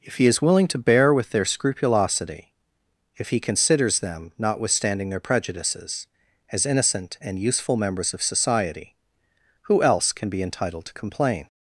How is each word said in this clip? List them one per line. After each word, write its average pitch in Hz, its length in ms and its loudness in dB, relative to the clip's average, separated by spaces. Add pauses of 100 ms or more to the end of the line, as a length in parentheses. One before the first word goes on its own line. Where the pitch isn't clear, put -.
If - 160 -16
he 131 80 6
is 120 160 6
willing 180 280 4
to 143 100 -4
bear 123 340 6
with 127 160 0
their 98 160 0
scrupulosity, 104 1080 -2 (640)
if - 120 -8
he 120 100 0
considers 120 600 2
them, 82 400 -8
notwithstanding 104 720 -2
their 95 100 -4
prejudices, - 880 -4 (440)
as 104 140 -2
innocent 127 540 0
and 95 180 -8
useful 120 380 0
members 95 380 -2
of - 80 -10
society, 90 760 -2 (680)
who 208 200 2
else 110 300 2
can 104 160 -6
be 95 120 -4
entitled 87 440 -6
to - 80 -16
complain? 107 560 -4 (180)